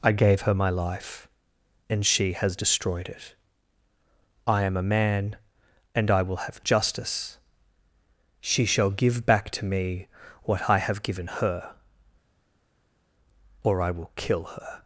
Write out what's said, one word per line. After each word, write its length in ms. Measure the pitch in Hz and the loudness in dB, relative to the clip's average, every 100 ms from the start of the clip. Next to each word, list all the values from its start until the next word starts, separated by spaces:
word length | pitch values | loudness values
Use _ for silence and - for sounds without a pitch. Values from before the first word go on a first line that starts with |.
I 100 | 117 | 4
gave 280 | 104 104 98 | 6 6 6
her 140 | - | 2
my 160 | 98 95 | 2 0
life, 560 | 90 87 92 - - - _ _ _ _ _ _ | 0 -4 -6 -12 -18 -20 _ _ _ _ _ _
and 160 | 104 | -2
she 300 | 101 - 95 | 0 2 0
has 220 | 90 101 | 0 -2
destroyed 520 | 92 104 - 101 87 87 | 0 0 0 -2 -4 -8
it. 280 | - - _ _ _ _ _ _ _ _ _ _ _ - | -14 -18 _ _ _ _ _ _ _ _ _ _ _ -2
I 160 | 104 | 0
am 140 | 98 92 | 0 0
a 60 | |
man, 520 | 95 107 107 101 101 104 _ _ _ _ _ | 0 2 2 0 -4 -8 _ _ _ _ _
and 160 | - 107 | -2 2
I 140 | 95 | 2
will 240 | 92 90 - | 2 -4 -8
have 160 | - | -8
justice; 760 | - 110 - - - - - - _ _ _ _ _ _ _ _ _ _ | 0 2 2 -4 -6 -8 -10 -16 _ _ _ _ _ _ _ _ _ _
she 260 | - - | -2 0
shall 260 | 113 - 101 | 2 2 2
give 360 | 98 123 120 113 | 2 2 2 4
back 240 | 107 - | 2 2
to 140 | - | -6
me 420 | 98 95 92 90 - - - - | -4 -2 -2 -6 -10 -20 -20 -10
what 260 | - 98 - | -2 -2 2
I 80 | 98 | 2
have 240 | - 101 | 2 -4
given 240 | - 92 | -4 -6
her, 460 | 87 - 107 87 - - _ _ _ _ _ _ _ _ _ _ _ _ _ _ _ _ - - | -8 -2 -2 -2 -10 -20 _ _ _ _ _ _ _ _ _ _ _ _ _ _ _ _ -20 -4
or 180 | 110 95 | 0 2
I 80 | 87 | 0
will 220 | 85 82 - | -4 -8 -8
kill 280 | - 90 | -2 -2
her." 360 | 87 - - - | -2 -14 -14 -14